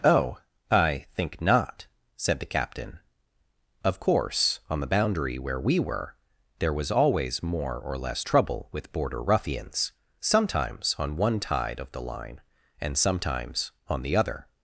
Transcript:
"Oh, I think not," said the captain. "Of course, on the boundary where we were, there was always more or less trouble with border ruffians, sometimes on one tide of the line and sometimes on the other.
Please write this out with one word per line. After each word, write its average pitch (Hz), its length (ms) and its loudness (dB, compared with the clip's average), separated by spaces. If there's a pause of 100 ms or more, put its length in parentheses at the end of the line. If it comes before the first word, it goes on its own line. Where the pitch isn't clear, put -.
"Oh, 107 360 4 (320)
I 80 340 4 (100)
think - 260 -4
not," 95 460 2 (280)
said 76 240 -2
the - 60 -6
captain. - 540 -4 (840)
"Of 95 160 0
course, - 600 0 (100)
on 78 100 -2
the 71 80 -2
boundary 87 500 0
where 65 220 -4
we 131 200 2
were, 62 360 -4 (440)
there 80 140 2
was 73 180 -2
always 107 500 2
more 76 360 -2
or 67 200 -6
less 64 260 -4
trouble - 500 2
with - 200 -8
border 62 300 -4
ruffians, 73 720 0 (280)
sometimes - 760 0
on 73 180 -2
one 104 240 2
tide 60 400 -2
of 67 120 -10
the 64 100 -8
line 57 400 -10 (400)
and 71 160 -2
sometimes 65 760 -2 (160)
on 67 140 -2
the 71 140 0
other. - 320 0 (160)